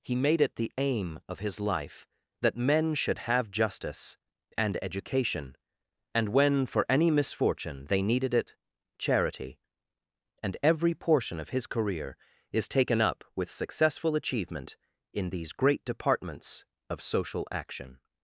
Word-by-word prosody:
He 125 - -3
made 150 +5 +3
it 145 - +3
the 115 -1 -3
aim 110 - -1
of 90 +2 -8
his 105 -1 -3
life 90 -9 -3 0.3
that - - +3
men 155 +6 +3
should 135 - 0
have 120 -4 +2
justice, 110 -1 -1 0.4
and 105 -4 +1
education, 95 - -2 0.6
and 115 -2 +2
when 140 +2 +5
for - - +1
any 160 +6 +5
misfortune 135 - +1
they 95 +1 +2
needed 125 +5 +1
it, 120 - +1 0.4
charity; 65 0 0 0.8
and 95 - -3
every 165 +2 +4
portion 140 - +2
of 80 - -8
his 130 -2 -1
career 95 - -3 0.4
is - - +1
taken 125 -4 +3
up - - +1
with - - -3
successful 155 0 +1
achievement 90 - -3 0.3
in 95 -3 -3
these 85 -3 -5
great 140 +2 +2
departments - - -1 0.3
of - - -5
social - - -1
action. 65 -1 -7
115 Hz, 140 wpm, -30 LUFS, 95-140 Hz, 0.8 s, when